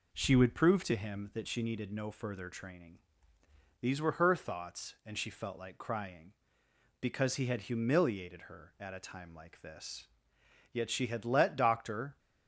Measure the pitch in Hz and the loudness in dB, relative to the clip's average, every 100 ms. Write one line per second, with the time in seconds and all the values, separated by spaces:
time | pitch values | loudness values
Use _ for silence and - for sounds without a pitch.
0 | _ - - 127 123 - 165 190 - 110 | _ -4 6 8 8 6 6 6 2 -2
1 | 107 101 101 113 104 - 113 113 101 104 | -2 -6 -6 -8 -6 -4 -4 -4 -6 -6
2 | 107 - 107 95 90 - 95 90 85 85 | -8 -6 -8 -6 -8 -10 -12 -14 -18 -20
3 | _ _ _ _ _ - _ _ 123 139 | _ _ _ _ _ -20 _ _ 0 2
4 | 156 - 175 180 - 87 87 - - - | 0 4 4 4 -2 -6 -8 -10 -14 -14
5 | 107 104 110 - 104 90 92 - - 110 | -8 -6 -6 -6 -8 -8 -14 -12 -4 -4
6 | 98 87 82 _ _ _ _ _ _ _ | -4 -12 -20 _ _ _ _ _ _ _
7 | 127 - 135 - 123 120 - 117 113 156 | -6 0 0 0 -2 -2 -2 0 4 4
8 | 151 98 90 87 - 87 78 _ 98 92 | 4 0 -8 -12 -16 -18 -20 _ -10 -10
9 | - 92 85 80 82 - 80 78 - - | -12 -14 -14 -14 -18 -16 -16 -14 -12 -14
10 | - _ _ _ _ _ _ 117 113 - | -16 _ _ _ _ _ _ -4 -2 -2
11 | 120 113 113 131 165 139 120 113 - 107 | -2 -2 2 4 4 4 4 4 -2 -6
12 | 139 - _ _ | -6 -12 _ _